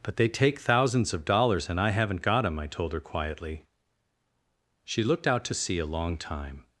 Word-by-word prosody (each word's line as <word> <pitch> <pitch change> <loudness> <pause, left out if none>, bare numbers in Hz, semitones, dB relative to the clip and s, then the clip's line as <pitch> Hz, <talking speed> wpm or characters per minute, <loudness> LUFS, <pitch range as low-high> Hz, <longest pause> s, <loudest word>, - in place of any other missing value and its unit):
"But - - -8
they 115 - +5
take 135 +5 +2
thousands 125 -3 +3
of 80 -5 -5
dollars - - +3
and 90 - -2
I 105 +3 +3
haven't 100 -4 0
got 110 +7 +3
'em," 80 -6 -2
I 75 - -7
told 80 +1 -6
her - - -3
quietly. 80 0 -7 1.2
She 115 - -1
looked 160 +8 0
out 120 -1 +2
to - - -3
sea 90 -3 -1
a 80 - -2
long 80 +2 -4
time. 70 -2 -10
95 Hz, 205 wpm, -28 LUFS, 80-120 Hz, 1.2 s, they